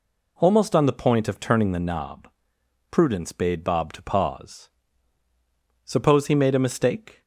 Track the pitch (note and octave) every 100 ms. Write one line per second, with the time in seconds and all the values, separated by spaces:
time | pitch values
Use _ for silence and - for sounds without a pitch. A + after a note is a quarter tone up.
0 | _ _ _ _ F3 G#3+ G3+ E3 C#3+ B2+
1 | C3 A#2 G#2+ G2+ - A2+ G#2 F2 F2 E2
2 | C#2 C#2 - _ _ _ _ _ _ -
3 | D#3+ G2 E2 - F2+ E2+ E2 E2+ D#2 -
4 | - G2+ D#2+ C2+ - - - _ _ _
5 | _ _ _ _ _ _ _ _ - C3
6 | D3+ D3 C#3 D3 C3+ C3+ B2+ - B2 D3+
7 | - -